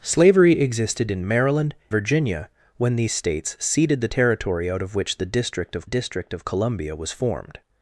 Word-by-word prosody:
Slavery 175 0 +7
existed 115 -4 -1
in 95 -2 -5
Maryland 140 +7 +1
Virginia 110 - 0 0.3
when 120 0 +1
these 115 -2 0
States 75 - -3
ceded 150 -4 +2
the 115 - 0
territory 110 -8 0
out 95 +1 -3
of 95 +2 -8
which 100 - -1
the 95 - -4
District 95 -3 -4
of 85 - -8
District 125 -2 -5
of - - -9
Columbia 95 -6 -3
was 80 0 -6
formed. - - -5
115 Hz, 170 wpm, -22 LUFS, 95-135 Hz, 0.3 s, Slavery